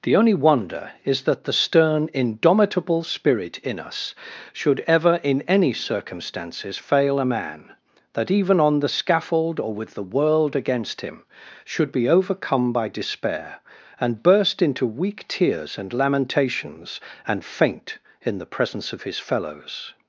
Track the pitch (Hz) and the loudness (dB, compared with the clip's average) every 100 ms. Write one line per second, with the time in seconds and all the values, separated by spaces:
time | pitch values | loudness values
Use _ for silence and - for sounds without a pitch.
0 | - 160 226 185 151 139 90 82 - - | 4 4 4 4 4 4 0 -8 -10 -6
1 | - 135 - 135 - 147 160 170 160 156 | -2 0 0 -2 0 0 4 4 4 2
2 | 156 139 123 110 165 208 208 - - 165 | 0 0 -2 4 4 4 2 0 -2 -2
3 | 165 - 151 113 92 - 131 95 69 - | -2 -2 0 0 -2 -8 -8 -8 -10 -10
4 | - - - - - - 151 139 - 160 | -12 -12 -18 -18 -18 -2 0 0 4 4
5 | 170 170 143 135 - 202 160 - - 107 | 4 2 2 0 2 4 4 0 -4 -4
6 | - 90 - - 85 - 98 95 - 143 | -4 -12 -10 -10 -10 -10 -10 -12 2 2
7 | 139 139 127 117 82 78 - - _ _ | 4 0 0 -2 -6 -12 -20 -20 _ _
8 | _ - 113 202 185 185 151 147 143 - | _ -4 0 2 4 4 4 4 0 -2
9 | - 165 - 165 165 156 110 104 110 - | 0 0 2 -2 0 -4 -4 -6 -8 -8
10 | 92 120 151 156 151 139 131 123 107 - | -4 0 2 4 2 0 0 -2 -4 -8
11 | 85 80 _ - - - - - 143 127 | -10 -12 _ -20 -20 -20 -8 -2 0 2
12 | 120 175 185 190 - 131 123 120 110 107 | 4 4 2 -6 0 0 2 0 -2 -6
13 | - - 110 80 80 - _ - - - | -8 -4 -4 -4 -8 -16 _ -20 -20 -4
14 | 120 110 175 202 190 - 160 127 120 110 | -4 2 4 4 4 0 0 2 -2 -2
15 | 196 208 - - 165 85 76 - 95 120 | -6 -6 -12 0 0 0 -6 -10 -6 -2
16 | 139 139 131 - 135 - - 78 87 - | 0 0 0 0 0 -2 -8 -14 -14 -16
17 | - - - 98 - - 143 - - - | -16 -10 -4 -4 -6 0 0 0 -12 -16
18 | _ _ - 98 85 - - 104 - 92 | _ _ -4 -4 -8 -4 -4 -4 -8 -8
19 | 101 - - 120 80 76 - - - _ | -8 -10 -4 -4 -4 -10 -14 -14 -14 _